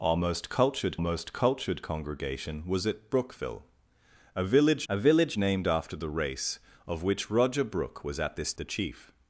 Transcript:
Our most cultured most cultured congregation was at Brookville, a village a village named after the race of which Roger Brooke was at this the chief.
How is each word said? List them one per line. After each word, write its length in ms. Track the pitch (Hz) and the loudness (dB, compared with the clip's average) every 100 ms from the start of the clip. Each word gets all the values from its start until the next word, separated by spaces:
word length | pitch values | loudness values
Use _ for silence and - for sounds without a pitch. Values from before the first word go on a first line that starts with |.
Our 160 | 82 85 | 2 2
most 320 | 87 85 - | 0 -2 -4
cultured 480 | - 131 - 95 - | 2 2 2 -4 -2
most 320 | 85 85 - | -2 -2 -6
cultured 500 | - 123 139 - 82 | 0 2 2 -2 -4
congregation 800 | - 80 73 71 69 65 - 76 85 | -4 -6 -4 -6 -6 -6 -6 -8 -2
was 180 | 95 | 0
at 240 | 98 - - | 0 -4 -2
Brookville, 560 | 131 123 - 64 52 - _ _ _ _ _ _ | -2 -2 -8 -8 -8 -16 _ _ _ _ _ _
a 100 | 95 | -4
village 420 | 92 131 147 139 - | 4 6 6 2 0
a 100 | 101 | 4
village 400 | 127 156 160 104 | 6 6 4 2
named 300 | 98 95 87 | 2 2 2
after 300 | 80 - 80 | 0 -2 -6
the 120 | 80 | -4
race 520 | 76 73 67 - - - - - | -2 -2 -4 -8 -8 -16 -20 -6
of 160 | 82 | -2
which 260 | 90 98 - | 0 0 0
Roger 360 | 110 127 139 | 2 2 2
Brooke 400 | 127 92 67 - | -2 -2 -4 -6
was 160 | 73 73 | -6 -2
at 160 | 76 - | -4 -4
this 180 | 76 | -8
the 100 | - | -6
chief. 460 | 78 - 85 - - _ | -6 -4 -4 -6 -20 _